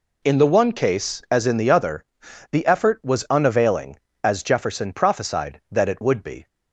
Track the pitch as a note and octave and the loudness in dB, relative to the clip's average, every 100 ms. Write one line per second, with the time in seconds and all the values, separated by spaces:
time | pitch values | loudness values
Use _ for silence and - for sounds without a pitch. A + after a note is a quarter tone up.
0 | _ _ C#3 C#3 D3 F#3 A#3+ A3+ A2 F#2+ | _ _ 0 4 4 4 2 0 -2 0
1 | - - - B2 A#2 A#2 A2+ E3+ E2+ D2+ | -4 -12 -2 0 0 0 2 2 0 -8
2 | _ _ - - - D3+ D#3+ F3+ A3 A3 | _ _ -20 -20 -6 -2 0 2 0 -2
3 | B2+ C3 - C#3+ C#3+ A2+ A#2 F2 C#2 C#2 | -4 -4 0 0 2 2 2 0 -6 -20
4 | _ _ G#2+ G2+ - B2 A2+ - G2+ - | _ _ -4 -4 -2 -2 -2 -6 -10 -2
5 | F#3+ - G#2 F2 D2 - _ G#2+ G2 F#2 | -2 0 -6 -6 -6 -14 _ -2 -2 -2
6 | A2+ B2 D#2 B1+ - _ _ | -2 -2 -6 -16 -20 _ _